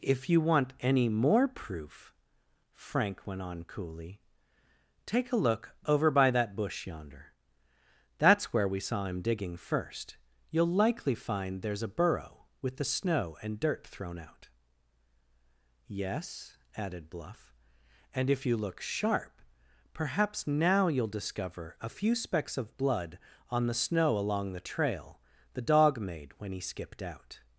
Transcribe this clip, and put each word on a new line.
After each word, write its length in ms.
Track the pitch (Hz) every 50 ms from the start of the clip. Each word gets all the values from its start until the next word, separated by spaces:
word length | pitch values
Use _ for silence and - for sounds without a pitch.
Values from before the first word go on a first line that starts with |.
"If 280 | - 139 135 131 - -
you 120 | 170 165
want 320 | 156 160 165 147 127 127 - -
any 300 | - 127 135 131 123 117
more 380 | 110 107 120 143 190 240 269
proof," 640 | 269 - - - - 95 82 76 73 - - - - _ _ _ _ _ _ _ _ _ _ _ _ _
Frank 540 | - - - - 143 113 101 95 - -
went 140 | 104 95 95
on 220 | 92 90 87 85 82
coolly, 540 | - - - 92 82 80 82 82 85 101 - _ _ _ _ _ _ _ _ _ _ _ _ _ _ _ _ _
"take 260 | - - 247 247 -
a 60 | 254
look 380 | 220 151 120 110 - - - - _ -
over 240 | - 151 143 156 156
by 220 | 135 139 135 131
that 240 | 120 123 120 - 98
bush 320 | 101 104 92 - - -
yonder. 460 | 95 82 78 76 73 71 73 - - _ _ _ _ _ _ _ _ _ _ _ _ _ _ _ _ _
That's 340 | _ 147 170 202 - - -
where 160 | - 113 101
we 120 | 98 98 95
saw 260 | - - 120 104 98
him 160 | 95 90 90
digging 360 | 87 113 117 98 101 87 87
first. 600 | 87 - - 151 - - - - - - - - - _ _ _ _ _ _
You'll 240 | - 160 170 170 175
likely 400 | 190 214 233 233 - - 139 120
find 480 | - - - 107 98 95 95 95 95
there's 220 | 92 107 104 101 113
a 100 | 104 -
burrow, 540 | - 175 175 131 78 - - - - - _ _ _ -
with 160 | 127 131
the 80 | - 139
snow 500 | - - - - 185 165 131 95 82 80 -
and 180 | - 107 107 107
dirt 260 | 156 156 135 - -
thrown 320 | - - - 101 87 87
out." 300 | 87 80 - - _ - _ _ _ _ _ _ _ _ _ _ _ _ _ _ _ _ _ _ _ _ _ _ _ _ _ _ _ _
"Yes," 720 | - 104 98 98 95 104 147 175 - - - - - - _ _ _ -
added 340 | - 104 95 87 87 78 78
Bluff, 440 | - 85 76 87 110 - - _ _ _ _ _ _ _ _ _ _ _ _ _ -
"and 160 | 131 131 131
if 160 | 139 131 -
you 100 | 127 120
look 240 | 110 107 95 - -
sharp, 640 | - - - - - 220 214 - - - _ _ - - _ _ _ _ _ _ _ _
perhaps 560 | _ - 160 131 131 175 208 208 - - -
now 400 | 151 143 147 165 175 190 202 196
you'll 200 | 175 147 127 117
discover 680 | 104 98 104 - - - - 95 90 - 87 82 80 - _
a 80 | - 113
few 260 | - - 202 220 240
specks 400 | 226 - - - 156 - - -
of 220 | 139 117 104 _
blood 400 | - 135 139 123 95 87 82 78 - - - - _ _ _
on 180 | 123 120 120
the 60 | 120 117
snow 440 | - - - 170 165 165 151 113
along 360 | 104 101 104 104 101 98 98 92
the 80 | 90
trail 600 | _ - - - 156 131 101 78 71 - - _ _ _ _ _ _ _ _
the 80 | 131
dog 380 | 117 156 156 156 156 151 135 123
made 320 | 107 92 85 78 71 69 -
when 160 | _ 104 98 95
he 80 | 92
skipped 400 | - - - - 90 - - -
out." 400 | 98 87 80 - _ _ - - _ _ _